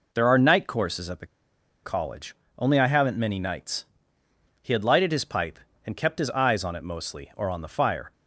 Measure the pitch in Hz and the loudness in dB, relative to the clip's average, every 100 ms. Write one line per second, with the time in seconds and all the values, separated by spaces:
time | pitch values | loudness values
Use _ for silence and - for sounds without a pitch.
0 | _ - 120 131 135 170 - 117 92 - | _ 2 4 6 6 4 2 -2 -2 -4
1 | 87 90 - _ _ _ _ _ - 92 | -8 -12 -14 _ _ _ _ _ -6 -4
2 | 76 57 - - _ - 127 143 127 147 | -4 -8 -16 -18 _ -4 2 4 4 4
3 | 135 104 110 98 92 82 - - - _ | 2 0 -2 -2 -4 -6 -8 -10 -10 _
4 | _ _ _ _ _ _ - 113 107 156 | _ _ _ _ _ _ -4 -2 2 2
5 | 185 151 - 98 85 - _ _ - 107 | 2 -2 -2 -4 -4 -8 _ _ -12 -4
6 | 160 - 131 127 131 107 90 85 82 85 | -4 -2 -4 0 2 2 -2 -8 -8 -8
7 | - - 143 - 101 87 78 - 127 80 | -8 -10 -14 -6 -4 -4 -8 0 0 0
8 | - _ | -10 _